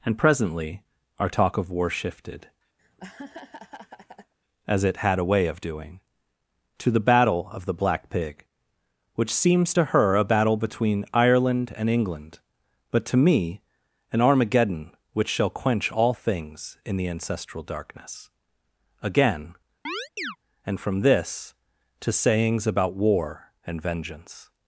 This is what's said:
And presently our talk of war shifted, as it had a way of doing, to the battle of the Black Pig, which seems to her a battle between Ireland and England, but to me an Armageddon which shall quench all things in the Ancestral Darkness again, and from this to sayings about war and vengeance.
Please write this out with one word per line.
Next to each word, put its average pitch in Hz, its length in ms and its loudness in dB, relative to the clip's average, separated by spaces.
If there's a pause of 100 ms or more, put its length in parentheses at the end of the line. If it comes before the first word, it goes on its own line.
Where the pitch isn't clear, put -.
And 113 140 -2
presently 92 640 0 (360)
our 98 100 0
talk - 280 2
of 90 120 -4
war 87 200 -2
shifted, - 580 -10 (2250)
as 98 180 0
it 95 120 0
had 95 220 0
a 87 60 0
way 95 220 2
of 80 140 -6
doing, 78 400 -10 (760)
to - 140 0
the 110 100 2
battle 113 500 4
of 95 140 -12
the 92 80 -4
Black 87 380 -2
Pig, 80 340 -4 (680)
which 113 180 -2
seems 175 400 2
to 165 140 2
her 101 300 4
a 104 80 4
battle 110 320 4
between 107 580 -2
Ireland 123 600 4
and 110 120 -2
England, 90 520 -2 (500)
but 117 160 0
to - 100 0
me 123 460 2 (500)
an 117 80 0
Armageddon 117 720 2 (220)
which 110 160 0
shall 101 220 0
quench - 420 -2
all 117 220 2
things 80 680 -6
in 101 120 -4
the 92 100 -2
Ancestral 85 560 -8
Darkness - 680 -14 (720)
again, 92 520 0 (1120)
and 98 120 -2
from 95 220 -2
this 113 540 0 (460)
to 117 120 -4
sayings 113 540 0
about 92 280 0
war 95 580 0 (140)
and 82 140 -6
vengeance. 82 680 -8 (180)